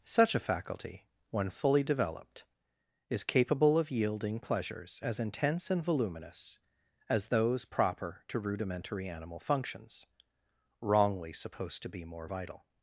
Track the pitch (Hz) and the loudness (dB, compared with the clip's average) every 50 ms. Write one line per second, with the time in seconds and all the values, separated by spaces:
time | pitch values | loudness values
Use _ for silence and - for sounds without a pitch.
0 | _ - - - 226 - - - - - 92 85 92 - - - - - 87 - | _ 0 6 6 6 6 4 -2 0 0 -2 -2 -2 -8 -10 -8 -8 -12 -12 -12
1 | _ _ _ _ _ _ - 107 98 95 - - - 139 139 143 139 139 143 135 | _ _ _ _ _ _ -2 0 0 -2 -2 0 2 4 4 4 4 2 2 2
2 | 110 82 82 - - _ _ - - _ _ _ _ _ _ _ _ _ _ _ | 2 0 -2 -8 -12 _ _ -20 -20 _ _ _ _ _ _ _ _ _ _ _
3 | _ _ 117 107 - - - 131 123 - 147 135 151 151 151 165 160 - 143 117 | _ _ -2 -2 -2 2 4 4 4 4 4 6 6 6 6 4 2 0 0 0
4 | 107 107 107 104 110 104 107 113 - - 120 98 90 - - 87 85 - - - | 0 0 0 -2 -2 -2 -2 -4 -2 0 0 0 0 -4 -6 -8 -8 -8 -8 -6
5 | - 127 110 - 117 107 - - - 143 160 175 - - 190 175 156 175 165 135 | -4 -2 -2 -2 -2 -4 -2 0 0 0 0 0 -2 0 -2 0 0 0 2 2
6 | 117 95 82 82 80 82 - - - - - - _ _ _ _ _ _ _ _ | 0 0 -2 -8 -10 -10 -8 -8 -6 -6 -8 -10 _ _ _ _ _ _ _ _
7 | _ _ 127 110 - - 127 113 113 117 127 127 - _ - - 110 92 90 - | _ _ 2 2 2 2 2 4 4 4 2 0 -2 _ 2 2 2 2 2 -2
8 | 98 87 - - _ - - 117 101 101 101 101 107 95 90 90 - - 110 98 | -6 -8 -8 -10 _ -6 -4 -2 -2 -2 -2 -2 -2 -2 -2 -4 -4 -6 -6 -6
9 | 95 92 85 82 82 85 82 87 - - 147 139 123 - - 110 110 110 - - | -6 -6 -8 -8 -8 -10 -10 -10 0 0 0 0 0 -6 -8 -10 -14 -14 -14 -14
10 | - _ _ _ _ _ _ _ _ _ _ _ _ _ _ _ - 104 104 107 | -14 _ _ _ _ _ _ _ _ _ _ _ _ _ _ _ 0 4 6 6
11 | 104 104 101 92 82 82 82 - - - - - 95 85 - - - - - 92 | 6 6 4 -2 -6 -6 -6 -6 -6 -6 -6 -6 -6 -4 -4 -6 -6 -6 -8 -8
12 | 85 82 82 82 82 92 98 92 92 - - - _ _ _ _ | -10 -10 -10 -10 -8 -6 -4 -6 -6 -6 -10 -14 _ _ _ _